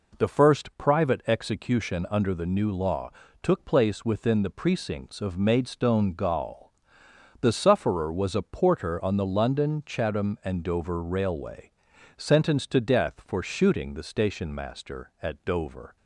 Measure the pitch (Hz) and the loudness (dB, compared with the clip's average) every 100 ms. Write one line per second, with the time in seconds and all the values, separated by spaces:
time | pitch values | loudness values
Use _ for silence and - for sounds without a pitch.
0 | _ - 107 - 147 143 - - - 147 | _ -2 -2 6 6 6 -2 -2 2 2
1 | 147 104 - 113 - 104 - 120 - 90 | 2 0 0 -2 0 -6 0 0 0 -4
2 | 87 104 98 87 87 95 104 92 92 73 | -2 0 0 -2 -2 0 0 0 -2 -2
3 | 62 - - _ - 190 - 143 110 98 | -6 -16 -20 _ -2 -2 2 2 2 0
4 | 113 107 117 110 92 - 165 185 - 73 | -4 -2 2 2 0 -2 -2 -2 -4 -10
5 | 65 - 101 87 101 120 127 - 123 110 | -10 -8 -6 0 2 2 0 -2 2 2
6 | 104 85 95 80 58 - - _ _ _ | 2 0 -2 -2 -4 -12 -20 _ _ _
7 | - - - - 123 - 190 208 127 90 | -20 -20 -20 0 0 4 4 4 2 0
8 | 78 85 98 104 - - 185 175 85 85 | -2 -2 -2 -2 -6 0 2 2 -2 -2
9 | 95 101 98 98 120 139 147 151 - - | 0 0 0 0 0 0 -2 -2 -6 -4
10 | 110 104 101 104 98 90 85 85 82 85 | -2 0 -2 -4 -4 -4 -2 -4 -2 -6
11 | 85 95 98 80 62 57 _ _ _ _ | -4 -2 -2 -4 -8 -14 _ _ _ _
12 | - _ - 151 160 143 - 135 113 123 | -20 _ 2 2 4 -2 0 -2 2 2
13 | 76 - - 95 - - 196 151 69 73 | 2 -6 -6 -6 -6 0 2 2 -4 -10
14 | - - 107 - 82 71 69 - - 65 | -8 -2 -2 -2 -8 -6 -10 -12 -12 -12
15 | 64 _ 82 71 - 87 76 64 62 _ | -14 _ -8 -6 -2 -2 -2 -10 -20 _